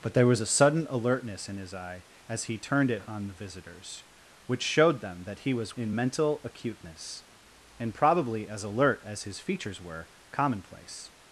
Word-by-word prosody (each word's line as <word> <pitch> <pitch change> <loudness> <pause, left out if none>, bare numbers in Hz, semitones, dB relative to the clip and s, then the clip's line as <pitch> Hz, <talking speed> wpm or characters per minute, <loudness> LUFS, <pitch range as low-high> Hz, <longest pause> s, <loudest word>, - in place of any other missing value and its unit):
But 115 - -5
there 125 -1 +7
was 125 -2 +5
a - - -2
sudden 145 +7 +6
alertness 125 -5 -1
in 100 - -9
his 95 -1 -12
eye 90 -1 -11 0.2
as 115 -1 -4
he 115 - -5
turned 140 +6 +2
it 110 -5 -2
on 105 -2 -7
the 100 - -11
visitors, 95 -1 -13 0.4
which 125 0 -1
showed 155 -5 +5
them 90 -4 -10
that 100 0 -10
he 135 - -1
was 115 -2 -5
in 110 -3 -3
mental 140 +6 +1
acuteness, 110 -8 -10 0.6
and 115 -2 -4
probably 135 - +3
as 105 -1 -8
alert 125 +7 +3
as 105 0 -8
his 100 -2 -9
features 105 - -5
were 80 -1 -12 0.2
commonplace. 130 -10 -4
110 Hz, 180 wpm, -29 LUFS, 100-130 Hz, 0.6 s, there